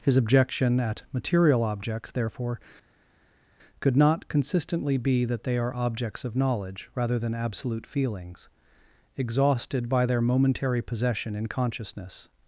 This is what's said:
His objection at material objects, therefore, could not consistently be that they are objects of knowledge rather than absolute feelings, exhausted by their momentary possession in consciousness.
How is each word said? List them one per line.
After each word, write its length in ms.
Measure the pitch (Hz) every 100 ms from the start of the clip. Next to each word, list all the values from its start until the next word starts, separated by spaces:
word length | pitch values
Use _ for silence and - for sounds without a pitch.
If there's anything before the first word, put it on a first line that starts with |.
His 160 | - 127
objection 600 | 110 135 127 - 127 123
at 240 | 117 107 -
material 500 | 127 - 170 165 123
objects, 480 | 113 101 107 113 -
therefore, 480 | 127 113 - 120 120 - - _ _ _ _ _ _ _ _ - _
could 160 | 139 127
not 320 | 147 160 -
consistently 680 | 151 135 180 - 170 147 131
be 280 | 123 127
that 180 | 120 120
they 140 | 131 123
are 180 | 120
objects 480 | 123 123 117 113 -
of 100 | 127
knowledge 540 | 117 135 117 95 95 -
rather 240 | - 120 120
than 160 | 113
absolute 500 | 113 117 - 123 113
feelings, 640 | - 139 131 101 87 90 - _ _ _ _ _ _ -
exhausted 720 | 120 113 143 127 - 131 120
by 160 | 127
their 160 | 123 123
momentary 600 | 117 127 135 123 131 123
possession 540 | - 110 123 110 113
in 120 | 104 110
consciousness. 840 | - 123 - 107 - 90 - - _